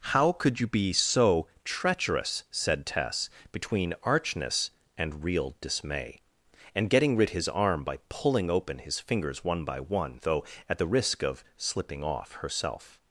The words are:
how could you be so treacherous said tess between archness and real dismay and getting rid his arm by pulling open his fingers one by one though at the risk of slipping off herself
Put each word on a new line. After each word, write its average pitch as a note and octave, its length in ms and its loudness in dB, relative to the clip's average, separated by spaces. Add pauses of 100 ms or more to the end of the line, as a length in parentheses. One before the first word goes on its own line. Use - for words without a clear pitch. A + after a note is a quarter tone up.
how D3 260 4
could C3+ 280 0
you A#2 80 0
be G2 260 2
so F#2+ 540 4 (160)
treacherous - 880 -2
said C#2+ 340 0
tess - 440 -2 (220)
between F2 420 0 (100)
archness A2+ 680 -2 (260)
and D2+ 260 -4
real D#2+ 380 0
dismay - 600 -6 (540)
and G2+ 140 0
getting C3+ 260 6
rid G#2+ 160 6
his F2 160 -2
arm F2+ 360 2
by C2+ 160 -6 (100)
pulling A#2 400 0
open E2 300 0
his - 200 -6
fingers D#2 440 -2
one F2 200 0
by C2+ 160 -4
one D2 440 -2
though D#2 200 2 (240)
at - 120 -2
the F2 100 0
risk A#2 360 0
of C2+ 200 -4 (140)
slipping - 460 -6
off D2 320 -4
herself - 640 -8 (120)